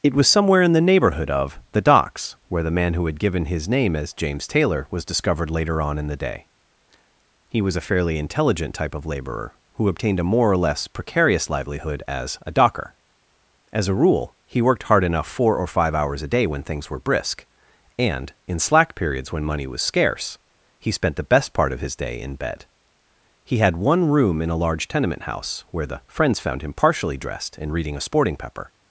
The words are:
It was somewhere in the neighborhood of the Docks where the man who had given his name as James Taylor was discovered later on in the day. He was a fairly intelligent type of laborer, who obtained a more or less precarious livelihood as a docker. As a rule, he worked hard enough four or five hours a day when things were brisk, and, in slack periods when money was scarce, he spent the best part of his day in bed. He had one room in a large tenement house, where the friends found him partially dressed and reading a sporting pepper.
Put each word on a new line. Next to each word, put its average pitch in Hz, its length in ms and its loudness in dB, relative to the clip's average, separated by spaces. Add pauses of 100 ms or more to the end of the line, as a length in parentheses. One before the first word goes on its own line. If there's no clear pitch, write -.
It 139 120 2
was 139 120 4
somewhere 196 360 6
in 175 80 6
the 165 100 6
neighborhood 131 480 4
of 69 300 -2 (140)
the 107 80 2
Docks - 540 4 (120)
where 85 160 0
the 80 80 0
man 87 240 2
who 87 100 0
had 78 140 -4
given 90 260 0
his 80 240 -4
name 117 260 2
as 76 200 -6
James 71 320 -4
Taylor 92 420 0
was 87 160 -6
discovered 82 460 -2
later 80 280 0
on 73 200 -2
in 73 80 -4
the 73 100 -4
day. 67 300 -8 (1000)
He 113 140 -2
was 95 140 0
a 87 120 -4
fairly 87 300 0
intelligent 80 560 -2
type 76 220 -6
of 73 100 -8
laborer, 64 480 -8 (200)
who 107 140 0
obtained 98 320 0
a 87 120 0
more 113 200 4
or 95 60 4
less 80 300 0
precarious 123 640 0
livelihood 71 560 -6
as 64 400 -8
a - 40 -8
docker. - 440 0 (760)
As 101 160 -2
a 98 60 0
rule, 110 420 2 (120)
he 123 140 -2
worked 120 220 2
hard 101 200 6
enough 85 240 0
four 113 300 2
or 87 100 -2
five 80 260 0
hours 73 300 -2
a 76 40 -8
day 117 200 0
when 71 160 -4
things 73 260 -8
were 65 100 -8
brisk, - 460 -4 (540)
and, 73 340 -2 (140)
in 87 100 -4
slack 156 380 2
periods 67 360 -4
when 76 140 -4
money 76 220 -4
was 62 160 -6
scarce, - 560 -2 (400)
he - 100 -4
spent 82 260 -2
the 80 80 -6
best 131 300 2
part 71 180 2
of 64 100 -8
his 69 140 -8
day 60 240 -8
in 67 180 -10
bed. 50 280 -8 (800)
He 123 140 -2
had 92 180 4
one 156 300 2
room 117 340 4
in 82 80 -2
a 82 80 0
large 82 300 0
tenement 110 360 -2
house, - 460 -8
where 80 160 -4
the - 220 -10
friends 139 320 0
found 69 240 -6
him 73 100 -10
partially 92 440 0
dressed - 420 -10
and 76 120 -6
reading 76 240 -2
a 71 60 -8
sporting 123 340 0
pepper. - 360 -14 (180)